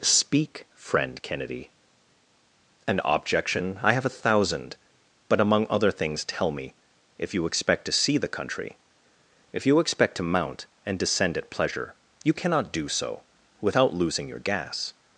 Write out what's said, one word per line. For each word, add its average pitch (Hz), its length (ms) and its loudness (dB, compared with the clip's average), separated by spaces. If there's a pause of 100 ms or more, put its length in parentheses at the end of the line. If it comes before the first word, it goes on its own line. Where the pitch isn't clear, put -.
Speak, - 600 2 (100)
friend 131 460 -2
Kennedy." - 480 -8 (1160)
"An 95 180 0
objection! 90 800 0
I 113 100 6
have 127 120 0
a 131 40 0
thousand; 87 680 0 (520)
but 107 140 4
among 107 280 4
other 107 220 2
things, 76 320 -4
tell - 300 -2
me, 67 220 -10 (420)
if 85 180 -6
you 85 120 2
expect - 380 0
to - 80 -4
see - 240 2
the - 120 -2
country. - 480 -8 (760)
If - 140 -2
you 143 120 6
expect 160 380 2
to 98 60 -2
mount 85 440 -2 (180)
and 98 140 -4
descend 85 380 0
at - 140 -8
pleasure, 78 440 -4 (280)
you 151 100 2
cannot 147 400 -2
do 76 140 -4
so, - 360 -6 (380)
without 131 320 4
losing 82 360 0
your 65 100 -10
gas. - 540 -4 (240)